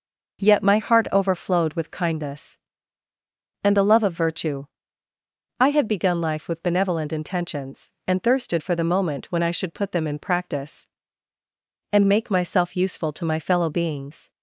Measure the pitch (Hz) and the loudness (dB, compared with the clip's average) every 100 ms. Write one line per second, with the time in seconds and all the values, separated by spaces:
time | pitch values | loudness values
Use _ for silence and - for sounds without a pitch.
0 | _ _ _ _ 196 202 190 208 - 226 | _ _ _ _ 2 4 4 2 2 2
1 | 214 196 190 180 - 175 160 165 156 - | 4 0 0 -2 0 0 0 -2 -6 -4
2 | 170 160 147 143 - - _ _ _ _ | -2 -2 -6 -8 -14 -18 _ _ _ _
3 | _ _ _ _ _ _ 202 202 196 220 | _ _ _ _ _ _ 2 2 4 4
4 | 208 170 165 - 160 139 143 _ _ _ | 2 0 -2 0 -4 -4 -10 _ _ _
5 | _ _ _ _ _ _ 190 294 220 196 | _ _ _ _ _ _ 2 2 0 0
6 | 185 175 165 156 - 165 180 175 190 165 | 2 0 0 -2 -4 -4 0 0 0 0
7 | 151 156 151 180 175 147 135 - - _ | -2 -4 -4 -4 -4 -6 -8 -12 -20 _
8 | - 185 226 262 - 165 - 165 165 185 | -2 0 2 0 0 -2 0 0 2 0
9 | 180 139 - 170 170 170 175 - 202 175 | 0 -4 -4 -2 0 -2 -6 -4 -4 -2
10 | 156 147 - 180 - 143 139 - - _ | -2 -4 -4 -4 -2 -6 -6 -14 -20 _
11 | _ _ _ _ _ _ _ _ _ 208 | _ _ _ _ _ _ _ _ _ 2
12 | 196 208 - 190 175 196 175 180 185 - | 4 2 2 -2 0 0 0 0 -2 -2
13 | 156 - 165 160 - 180 165 165 170 143 | -4 -2 -2 -2 0 0 2 0 -2 -4
14 | 139 - - _ | -8 -14 -20 _